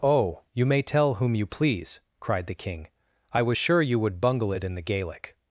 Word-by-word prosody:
"Oh, 140 Hz, +1 st, +3 dB
you 125 Hz, 0 st, +2 dB
may 140 Hz, +1 st, +4 dB
tell 145 Hz, 0 st, +3 dB
whom 125 Hz, -2 st, +1 dB
you 105 Hz, -1 st, 0 dB
please," 110 Hz, -, -1 dB, 0.2 s
cried 90 Hz, -1 st, -2 dB
the 95 Hz, -, -7 dB
king. 85 Hz, -6 st, -9 dB, 0.5 s
"I 115 Hz, -, +4 dB
was 120 Hz, -1 st, +2 dB
sure 170 Hz, +8 st, +5 dB
you 125 Hz, -6 st, +2 dB
would 105 Hz, -5 st, -2 dB
bungle 125 Hz, -5 st, +2 dB
it 95 Hz, 0 st, -4 dB
in 95 Hz, -1 st, -5 dB
the 90 Hz, -, -8 dB
Gaelic." 95 Hz, -2 st, -5 dB
115 Hz, 220 wpm, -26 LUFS, 95-135 Hz, 0.5 s, sure